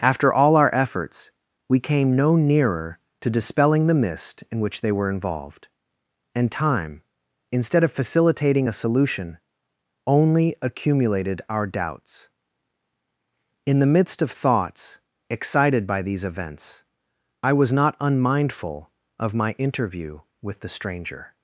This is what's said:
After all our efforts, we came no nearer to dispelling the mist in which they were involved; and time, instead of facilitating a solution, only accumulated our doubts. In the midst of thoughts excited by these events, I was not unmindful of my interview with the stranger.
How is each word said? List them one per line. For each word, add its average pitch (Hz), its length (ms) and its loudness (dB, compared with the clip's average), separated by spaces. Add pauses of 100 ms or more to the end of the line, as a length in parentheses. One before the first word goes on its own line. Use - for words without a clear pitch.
After 131 320 4
all 147 220 6
our 147 180 4
efforts, 120 560 -4 (400)
we 131 100 4
came 135 360 0
no 147 200 2
nearer 131 640 0 (220)
to - 100 -2
dispelling 147 560 2
the 160 160 2
mist - 500 -4
in 113 80 -4
which 104 220 -4
they 110 100 0
were 101 200 0
involved; 85 560 -8 (680)
and 120 180 0
time, 90 520 -4 (480)
instead 123 320 2
of 160 80 0
facilitating 143 760 2
a 110 60 -2
solution, 113 640 -2 (720)
only 160 560 4
accumulated 107 880 0
our 107 160 -2
doubts. - 640 -8 (1400)
In 139 140 4
the 139 120 4
midst 180 300 2
of 143 80 -2
thoughts - 680 -2 (280)
excited 131 580 0
by 98 140 -2
these 95 240 -4
events, 82 580 -10 (640)
I 131 80 2
was 143 180 4
not 143 300 0
unmindful 131 880 -2 (300)
of 107 160 -4
my 110 240 -2
interview 92 600 -6 (200)
with 101 200 -10
the 90 100 -12
stranger. - 640 -10 (100)